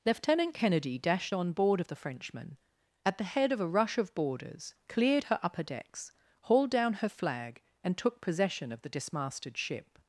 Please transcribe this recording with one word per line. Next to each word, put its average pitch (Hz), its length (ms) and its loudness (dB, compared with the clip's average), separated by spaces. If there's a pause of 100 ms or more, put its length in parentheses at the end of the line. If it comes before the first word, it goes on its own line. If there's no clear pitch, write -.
Lieutenant 320 520 2
Kennedy 151 420 2
dashed 180 380 0
on 175 180 -2
board 196 300 4
of 175 80 -2
the 151 80 -8
Frenchman, - 640 -12 (440)
at 196 140 2
the 208 80 -4
head 269 260 2
of 240 100 0
a 180 60 0
rush 208 300 2
of 208 160 -2
boarders, - 640 -4 (140)
cleared 277 360 2
her - 160 0
upper - 220 -2
decks, - 480 -10 (320)
hauled 254 280 4
down 233 240 2
her 208 140 -2
flag, 120 520 -6 (240)
and 180 120 0
took - 240 -2
possession 165 520 -2
of 117 80 -10
the 147 80 -12
dismasted 135 680 -6
ship. - 420 -8 (100)